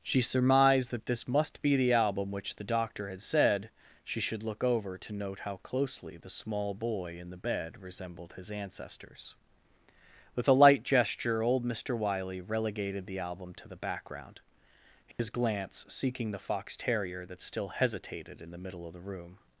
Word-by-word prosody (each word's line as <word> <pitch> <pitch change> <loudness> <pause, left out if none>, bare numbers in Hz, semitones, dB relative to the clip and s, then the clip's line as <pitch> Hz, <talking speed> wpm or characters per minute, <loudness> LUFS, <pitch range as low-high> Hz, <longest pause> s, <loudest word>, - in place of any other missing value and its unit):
She 130 - +3
surmised 130 +1 +6
that 120 -2 -5
this 120 -1 0
must 145 +4 +1
be 145 -1 +4
the 125 -2 +4
album 100 -4 +2
which 100 -1 -4
the - - -10
doctor 115 -2 -2
had 95 -1 -9
said 105 -6 +3 0.3
she - - -4
should 110 -1 -2
look 110 0 -5
over 110 -7 +1
to 105 - -10
note 100 -2 -6
how 100 -1 -6
closely 130 +6 -3
the - - -16
small 105 -2 -2
boy 95 -5 -4
in 90 0 -11
the 90 - -11
bed 95 -2 -3
resembled 90 -2 -9
his 95 +2 -7
ancestors. 100 -2 -8 1.0
With 120 - -2
a 135 - +10
light 140 +1 +10
gesture 115 -3 +2
old 120 +1 +2
Mister 120 +2 -2
Wiley 95 -4 -2
relegated 100 -1 -3
the 95 0 -6
album 90 0 -7
to - - -7
the - - -12
background, - - -8 0.7
his 120 -2 -1
glance 110 -5 -1
seeking 125 -4 +1
the 100 - -6
fox - - -2
terrier 90 -6 -2
that 90 0 -12
still - - -2
hesitated - - -3
in 85 0 -12
the 85 - -11
middle 90 -1 -9
of 80 - -12
the 90 - -14
room. 90 -1 -10
105 Hz, 180 wpm, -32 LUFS, 95-120 Hz, 1.0 s, a